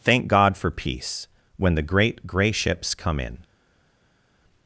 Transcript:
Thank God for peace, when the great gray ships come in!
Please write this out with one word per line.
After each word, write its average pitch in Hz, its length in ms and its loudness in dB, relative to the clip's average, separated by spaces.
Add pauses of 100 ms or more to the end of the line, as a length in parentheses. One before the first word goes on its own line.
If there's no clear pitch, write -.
Thank 120 240 2
God 101 300 4
for 90 140 -2
peace, - 560 -10 (300)
when 90 180 2
the 78 80 0
great 98 420 0
gray 98 260 0
ships - 440 -4
come 78 240 -4
in! 58 180 -8 (1300)